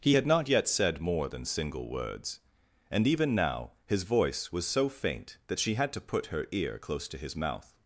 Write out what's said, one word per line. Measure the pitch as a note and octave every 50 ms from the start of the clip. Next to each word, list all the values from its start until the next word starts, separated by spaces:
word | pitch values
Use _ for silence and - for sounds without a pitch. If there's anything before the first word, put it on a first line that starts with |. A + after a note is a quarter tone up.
He | - C#3+ C#3
had | C#3 B2+
not | C#3+ D#3+ E3+ D3
yet | C3 C3+ A2 - -
said | - - G2+ F2 D#2+ C#2+
more | D#2+ F2+ F2 D#2+ C#2+ B1+
than | B1 B1+ B1
single | - - - D#2 D2+ C#2 B1+ B1 A1+
words, | B1+ B1+ A#1+ G#1 G1+ G#1 - - - - _ _ _ _ _ _ _ _ _ _
and | - G#2 A2
even | C3 D#3+ D#3 D#3+ C#3+ A#2
now | G2+ E2+ D2 B1 A#1 A#1+ - _ _ _
his | - G#2+ G2 F2+
voice | F#2+ A#2+ A#2 F2+ C#2 C2 - - - -
was | F2 E2+
so | - - C3+ C#3 C#3
faint | C#3 - - F2 C2 G#1+ - - - _ _ -
that | F#2+ -
she | - A2+ G#2+
had | A2+ C#3 C#3 -
to | A2
put | - - - - -
her | - E2 D#2 - - -
ear | G2+ E2 C2 G#1+
close | - - - D#2 C#2 - -
to | -
his | C2+ D2 C#2+ -
mouth. | D#2 D#2 D2+ A#1+ G1+ - - _ _ _